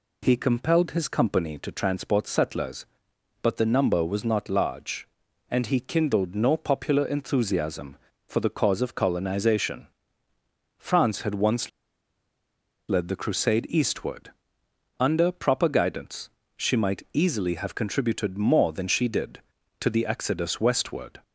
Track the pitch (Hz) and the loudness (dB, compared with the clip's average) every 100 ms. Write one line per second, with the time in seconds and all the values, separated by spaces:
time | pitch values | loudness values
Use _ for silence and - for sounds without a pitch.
0 | _ _ - 123 131 120 - 170 175 175 | _ _ 2 2 2 0 2 2 2 -2
1 | - - 117 95 82 76 - - 98 95 | -2 0 2 2 -2 -6 -8 -2 -2 -2
2 | - 104 - - 139 85 69 64 - _ | 0 0 2 0 0 -2 -4 -8 -18 _
3 | _ _ _ _ 117 - 113 127 135 90 | _ _ _ _ -2 2 2 4 4 2
4 | 82 104 117 107 - 98 80 65 - - | 2 0 0 -2 0 0 0 -2 -10 -10
5 | - _ _ _ _ 127 110 127 - 165 | -12 _ _ _ _ -4 0 -2 0 0
6 | 156 110 92 101 120 156 - 135 - 143 | 2 2 0 0 0 0 0 -2 2 0
7 | 143 143 - 135 104 92 78 78 69 - | 0 -4 0 0 2 0 -2 -6 -12 -16
8 | _ _ _ 117 104 - 107 95 123 - | _ _ _ -2 -2 2 2 2 -2 0
9 | 95 87 95 98 110 107 - 64 - _ | 0 0 -2 0 2 2 -2 -8 -14 _
10 | _ _ _ _ _ _ _ _ - 180 | _ _ _ _ _ _ _ _ 2 4
11 | 120 104 107 98 107 117 - _ _ _ | 4 0 -4 2 2 2 -4 _ _ _
12 | _ _ _ _ _ _ _ _ - 92 | _ _ _ _ _ _ _ _ -2 -2
13 | 87 98 - 95 - 110 - 165 139 - | 0 -4 -2 0 2 0 0 0 0 -4
14 | 73 65 - _ _ _ _ _ _ _ | -8 -8 -18 _ _ _ _ _ _ _
15 | 131 156 175 - - 135 160 135 90 78 | 0 2 0 0 0 2 2 2 0 -2
16 | 69 - - _ _ _ - 120 98 98 | -12 -16 -16 _ _ _ 0 2 2 -2
17 | - 147 175 117 90 87 101 - 107 - | -4 0 0 0 -2 -2 -6 -4 -4 0
18 | 117 107 101 95 107 151 92 80 92 - | -2 -2 -4 0 2 4 2 -2 -4 -2
19 | 123 101 76 - _ _ _ _ 123 113 | 0 -2 -4 -12 _ _ _ _ -2 -2
20 | 110 117 - 87 85 - 113 120 - 65 | -2 -4 -2 -4 -4 0 0 0 -4 -8
21 | 62 - _ | -10 -16 _